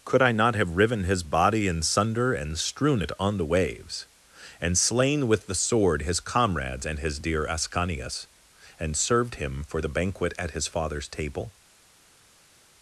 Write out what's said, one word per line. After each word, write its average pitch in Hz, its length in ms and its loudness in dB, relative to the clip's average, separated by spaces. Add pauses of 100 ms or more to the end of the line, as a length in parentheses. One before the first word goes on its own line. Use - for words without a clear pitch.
Could 131 180 4
I 127 100 6
not 113 240 4
have 92 200 0
riven 107 280 4
his 90 200 0
body 92 440 2
in 82 160 0
sunder 113 500 0
and 76 240 -4
strewn 135 440 0
it 76 200 -2
on 101 180 2
the 87 80 0
waves? 76 600 -2 (540)
and 87 160 0
slain 135 500 2
with 107 200 2
the 95 80 -4
sword 92 460 2
his 82 180 -2
comrades 71 680 0
and 78 140 -4
his 76 200 -4
dear 78 300 -2
Ascanius, 87 800 -4 (520)
and 76 160 -4
served 120 400 0
him 69 320 -6
for 80 140 -4
the 80 80 -4
banquet 87 500 -2
at 87 140 -6
his 76 160 -6
father's 78 400 -4
table? - 460 -8 (1300)